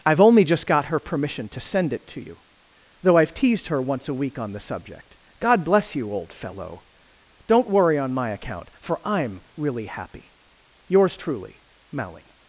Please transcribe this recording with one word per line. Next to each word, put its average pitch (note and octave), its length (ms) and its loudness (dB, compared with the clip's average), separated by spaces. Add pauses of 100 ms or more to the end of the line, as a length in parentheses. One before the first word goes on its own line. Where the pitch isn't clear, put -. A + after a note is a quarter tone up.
I've D#3 160 6
only A3 220 10
just D#3 220 2
got D3 200 2
her D3+ 140 -2
permission C#3+ 500 -6
to - 100 -12
send F3 340 -2
it - 140 -8
to - 140 -14
you, E2 200 -16 (640)
though F3 160 6
I've D#3+ 160 4
teased A#3 340 0
her C#3+ 140 -2
once C3 260 -4
a D3 60 -4
week C3 260 -4
on G#2 140 -8
the G2+ 60 -8
subject. - 580 -12 (220)
God A3+ 240 2
bless G3 320 0
you, A2 160 -4
old F2 200 -6
fellow. F2+ 520 -12 (640)
Don't A#3 220 2
worry F3 280 4
on C3+ 160 -4
my B2+ 160 -2
account, F#2+ 400 -10 (100)
for - 240 -6
I'm C3 380 -4 (160)
really B2 280 -6
happy. - 480 -14 (540)
Yours F#3 300 4
truly, G#2 440 -8 (300)
"MALLING." F#2 380 -10 (180)